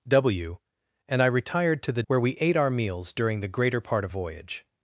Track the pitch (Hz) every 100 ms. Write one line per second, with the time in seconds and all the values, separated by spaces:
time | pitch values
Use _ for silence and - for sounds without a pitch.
0 | 123 135 131 95 85 90 _ _ _ _
1 | - 127 127 123 - 175 170 151 - 120
2 | 110 131 120 - 160 165 139 123 107 90
3 | 90 - 113 107 98 110 123 120 - 110
4 | 95 95 85 78 - - _ _